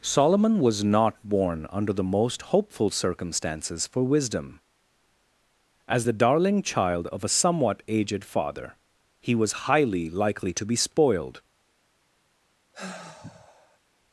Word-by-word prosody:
Solomon 200 +10 +4
was 115 - +2
not 105 +1 +3
born 95 -6 -2
under 105 +3 -3
the 95 -2 -3
most 110 - -2
hopeful 185 - +1
circumstances 85 -3 -3
for 125 - -2
wisdom. 130 - -1 1.3
As 120 - 0
the 120 -2 0
darling 170 - +3
child 85 - -1
of - - -10
a - - -3
somewhat 165 - +2
aged 105 -2 -2
father, - - -6 0.4
he 120 - -1
was 110 -2 -1
highly 105 - +2
likely 100 0 -3
to 110 - -3
be 120 +3 -2
spoiled. 65 - +1
105 Hz, 115 wpm, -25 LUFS, 95-130 Hz, 1.3 s, Solomon